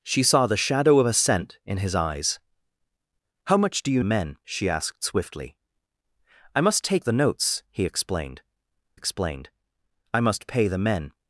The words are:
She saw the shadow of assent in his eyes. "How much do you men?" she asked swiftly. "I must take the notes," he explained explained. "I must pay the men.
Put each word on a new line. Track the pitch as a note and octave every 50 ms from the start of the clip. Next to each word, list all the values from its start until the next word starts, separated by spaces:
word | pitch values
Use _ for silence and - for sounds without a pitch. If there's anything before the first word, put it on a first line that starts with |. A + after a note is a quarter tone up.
| _
She | - - C#3 B2+
saw | - - C#3 B2+
the | G#2 G#2+
shadow | G#2 - - C#3 C3+ C#3+ D#3 D3 C#3
of | B2
assent | A#2+ A2 - - - A2+ F2 F2+ - - _ _
in | - G2
his | F#2 G2 F#2+ F2+
eyes. | F2+ E2 D#2+ D2+ D2 D#2 - - - _ _ _ _ _ _ _ _ _ _ _ _ _ _ _ _ _ _ _ _ _
"How | - F#3+
much | G3+ G3+ F#3+ - - -
do | C#3
you | C3+ B2+ A#2+
men?" | G2+ A2+ G#2 F2 D2+ C#2 _ _
she | - - - G2+ F#2
asked | E2 D#2 - - - _
swiftly. | - - - G2 E2+ - - D2+ C2 B1 _ _ _ _ _ _ _ _ _ _ _ _ _ _ _ _ _ _ _ - _
"I | C#3
must | D#3+ G#3 - - -
take | - G3 F3+ -
the | A#2+ A2+
notes," | B2 D3 B2 - - - - - - _ _
he | _ - F#2+
explained | E2 - - - - F#2+ E2+ D2+ C2+ C2 - _ _ _ _ _ _ _ _ _ _ _
explained. | _ - - - - F#2 E2 C#2+ C2+ C2+ - _ _ _ _ _ _ _ _ _ _ _ _
"I | - A#2
must | A#2+ A2+ G2+ - -
pay | - - B2 A2
the | G2 F#2 F#2+
men. | G2 A2 G#2+ E2+ D2+ C#2 _ _ _